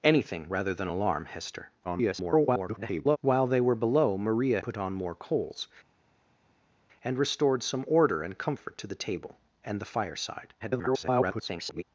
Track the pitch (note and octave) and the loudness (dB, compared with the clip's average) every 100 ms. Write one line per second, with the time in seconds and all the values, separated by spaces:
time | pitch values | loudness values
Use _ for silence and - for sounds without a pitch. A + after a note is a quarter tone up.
0 | D3+ D#3 - E2+ D#2 F#2+ F#2+ F#2 F#2 F2+ | 6 4 2 -8 -4 -2 -2 -2 -2 0
1 | G2+ D#2 - E2+ - - - _ F2 F2 | 0 0 -4 -10 -10 -12 -16 _ -6 0
2 | A2 F2+ F2 D#3 C#3 A2+ F#2 A2 G#2 F2 | 0 0 2 4 4 2 -2 -6 -4 0
3 | C#3 D3 C3+ C3 B2+ B2+ B2 A2+ A2+ C#3+ | 0 2 2 4 4 4 4 2 2 4
4 | C3+ G2 G#2 A2 C3 G#2 A2+ G2+ F#2+ F#2+ | 4 2 0 2 2 0 0 -4 -4 -2
5 | F2+ E2+ - D3 F2+ - - - _ _ | -4 -6 -2 -2 -2 -8 -14 -16 _ _
6 | _ _ _ _ _ _ _ _ _ _ | _ _ _ _ _ _ _ _ _ _
7 | B2 B2+ C#3 - C#3+ C3 - C3 C3+ D#3+ | -4 0 0 2 2 2 -2 -4 2 4
8 | D3+ D#2+ E2 - - C#3 - - F#2+ F#2 | 4 2 -4 -4 -4 -4 -8 -12 -10 -8
9 | - F2 - - _ _ - G#2 - A#2 | -4 -4 -6 -16 _ _ -8 -6 -2 -4
10 | F#2+ D2+ - - - - A2 B2+ A#2+ C3 | -4 -6 -8 -10 -14 -12 -4 -2 0 0
11 | - B2 F#2 A2 - E2+ - - - | 2 2 2 0 -6 -6 -6 -10 -10